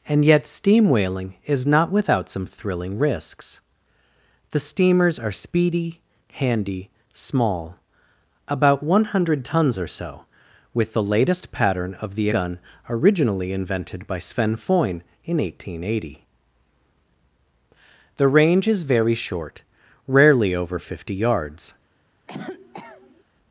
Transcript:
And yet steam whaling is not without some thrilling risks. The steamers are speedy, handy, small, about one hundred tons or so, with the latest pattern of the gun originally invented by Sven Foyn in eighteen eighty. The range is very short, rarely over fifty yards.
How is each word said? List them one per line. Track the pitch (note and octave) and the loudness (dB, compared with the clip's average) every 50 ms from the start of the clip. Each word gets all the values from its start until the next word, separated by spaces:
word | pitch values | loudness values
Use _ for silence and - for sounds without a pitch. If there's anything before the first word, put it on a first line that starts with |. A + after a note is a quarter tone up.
| _ | _
And | - D3+ D3+ D3 | 0 2 4 6
yet | D3+ D3+ D3+ - | 6 4 4 2
steam | - - - - G3 G#3 A#3 A3 F3+ | -2 -8 -2 2 4 4 6 6 4
whaling | C3+ G#2+ F#2+ F#2 F#2 F#2+ F#2+ F#2+ G2 _ _ | 4 4 2 0 -2 -4 -6 -8 -12 _ _
is | - D3 C3 B2+ | -2 -2 0 2
not | C#3+ D3 D#3 E3+ D#3 | 2 2 2 2 2
without | F3+ G#3 G3+ - B2+ F#2+ F2 - | 0 -2 2 2 0 0 0 -4
some | - G2 F#2+ | -6 -6 -6
thrilling | - - - - G#2 F#2 F2 F2 D#2 G2 | -8 -10 -8 -6 -4 -4 -4 -4 -6 -2
risks. | G#2+ C#3+ D3+ A2 - - - - - - - - - _ _ _ _ _ _ _ _ _ _ _ _ _ _ _ _ _ _ | -2 0 0 0 -2 -6 -10 -10 -10 -12 -12 -12 -14 _ _ _ _ _ _ _ _ _ _ _ _ _ _ _ _ _ _
The | - D3 | -6 -4
steamers | - - - - F#3 F#3 F3+ F3+ F3 F3 D#3+ - | -4 -4 -2 2 2 4 4 4 2 2 0 -2
are | A2+ G#2+ | -6 -6
speedy, | G2 - - - - F3 F3 F3 D#3+ F3 E3+ E3+ E3 _ _ _ _ _ _ _ - | -6 -6 -10 -4 -2 0 0 0 0 -2 -4 -6 -10 _ _ _ _ _ _ _ -6
handy, | - C#3 B2+ A#2 A2 G2+ G2 F#2+ F#2 F#2+ _ _ _ _ _ _ | -4 -2 0 0 0 -2 -4 -6 -8 -10 _ _ _ _ _ _
small, | - - - - C3 A#2+ G#2+ F#2+ E2+ D#2+ E2 F2 _ _ _ _ _ _ _ _ _ _ _ _ _ _ | -10 -8 -4 0 0 0 0 0 -4 -6 -10 -14 _ _ _ _ _ _ _ _ _ _ _ _ _ _
about | - D3 C3 D3 C#3+ C#3+ C#3 D3 | -8 -2 2 2 2 2 2 0
one | D3+ F3+ G#3+ A3 | 2 2 2 2
hundred | G#3+ - F#3+ F3 D#3+ D#3 C#3 B2 | 2 0 0 2 2 0 -2 -2
tons | - - E3 D#3+ C#3 A2 | -2 0 2 2 2 0
or | F#2+ F2 | -2 -4
so, | D#2 - - F2 D#2 C#2+ - - _ _ _ _ _ _ _ _ _ _ | -6 -6 -10 -10 -10 -12 -16 -20 _ _ _ _ _ _ _ _ _ _
with | A#2 A2 - - | -2 -2 0 0
the | A2+ G#2 | -2 0
latest | G2+ G#2 G#2+ B2+ E3 F#3 - - - | 2 2 2 2 2 0 -4 -6 -14
pattern | - - A#2+ G2 F#2+ F2+ F2 F#2 F#2+ - | -2 0 0 0 2 0 -4 -6 -8 -10
of | - G2+ G2 | -10 -8 -4
the | G#2+ G#2 G#2 | -2 -2 0
gun | G#2+ G2+ F2+ F2+ F2 F2 _ - - _ _ - | 0 0 -2 -2 -6 -10 _ -20 -20 _ _ -6
originally | A#2+ A#2 C3 G3 G#3 F3 D3 A2+ G2 F#2+ F#2 F#2 | -4 2 2 2 4 4 0 0 0 -2 -4 -4
invented | F#2+ F#2+ F#2+ F2+ G2 F#2 F2 - - F2+ F2+ | -4 -4 -4 -4 -4 -6 -6 -8 -10 -12 -8
by | - F#2+ F2 | -8 -8 -6
Sven | - - - - A2+ G#2+ A2 | -6 -6 -2 -2 0 0 -2
Foyn | A2 - - F#3 F#3 C#3+ G2 F2 E2+ - _ _ _ _ | -4 -2 0 2 2 2 0 -2 -6 -10 _ _ _ _
in | - E3+ D#3+ | -4 -2 -2
eighteen | G#2+ E2+ - _ - G2+ F2 E2 E2+ | -2 -4 -6 _ -12 -10 -8 -6 -4
eighty. | G2 A2+ A2 F2 D2+ C#2 - _ _ _ _ _ _ _ _ _ _ _ _ _ _ _ _ _ _ _ _ _ _ _ _ _ _ _ _ _ _ _ _ _ _ _ _ _ _ _ | -2 -4 -4 -4 -6 -14 -18 _ _ _ _ _ _ _ _ _ _ _ _ _ _ _ _ _ _ _ _ _ _ _ _ _ _ _ _ _ _ _ _ _ _ _ _ _ _ _
The | - C#3 C3+ | 2 2 6
range | C3+ D3+ D3+ D#3+ F3 F#3+ F#3+ | 6 6 6 6 4 2 2
is | A3 A3 F#3+ | 2 -2 -2
very | E3 C3+ C3 A#2 A2+ A2+ A#2 | 0 0 2 2 4 2 0
short, | - - - G2 E2+ D#2 D2 _ - _ _ _ _ _ _ _ _ _ | -2 -4 -6 -6 -6 -8 -10 _ -20 _ _ _ _ _ _ _ _ _
rarely | - C3 C3+ D3 D#3 C#3+ B2 G#2+ F#2+ F2+ | 2 6 8 8 8 8 6 4 2 0
over | F2 F2+ E2 F2+ E2+ | 0 -2 -2 -4 -8
fifty | - - F#2 D#2+ - - G2 | -6 -8 -12 -10 -8 -8 -6
yards. | F#2+ G#2+ A#2+ A#2 F#2 D2+ D2 D#2 D#2+ - - - _ _ _ _ _ _ _ _ _ _ - - - - - F#4 - - _ _ - - - - - - _ _ _ _ _ _ _ _ _ | -2 0 0 0 0 -2 -6 -10 -14 -14 -16 -16 _ _ _ _ _ _ _ _ _ _ -16 -14 -12 -12 -12 -14 -16 -20 _ _ -20 -20 -20 -20 -20 -20 _ _ _ _ _ _ _ _ _